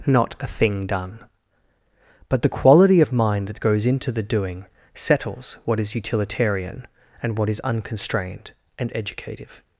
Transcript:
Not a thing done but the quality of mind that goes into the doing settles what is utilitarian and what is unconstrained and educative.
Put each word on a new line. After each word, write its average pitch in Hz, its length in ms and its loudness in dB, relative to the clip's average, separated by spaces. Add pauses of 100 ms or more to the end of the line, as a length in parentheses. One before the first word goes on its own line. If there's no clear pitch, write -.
Not 131 340 2
a - 80 -8
thing 101 400 0
done 95 320 -6 (1120)
but 123 120 0
the 127 60 2
quality 175 540 6
of 135 100 4
mind 107 380 0
that 104 140 -12
goes 107 260 2
into 131 240 0
the 113 100 -4
doing 95 440 -4 (320)
settles - 680 -2
what 113 140 0
is 104 160 -4
utilitarian 104 880 -2 (380)
and 113 160 -2
what 107 100 0
is 107 120 -2
unconstrained 107 880 -4 (300)
and 120 160 -4
educative. - 680 -10 (180)